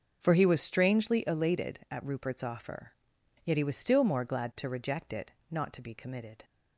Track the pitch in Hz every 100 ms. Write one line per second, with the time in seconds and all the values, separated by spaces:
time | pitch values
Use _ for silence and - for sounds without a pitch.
0 | _ _ - 170 190 165 - - 185 220
1 | 214 233 - 160 160 175 64 - - 143
2 | 139 135 131 127 123 117 - - - _
3 | _ _ _ _ - 151 143 135 - 262
4 | 240 131 123 127 120 - 131 127 123 147
5 | _ 110 - _ _ 165 143 - 120 110
6 | 123 127 110 107 - _ _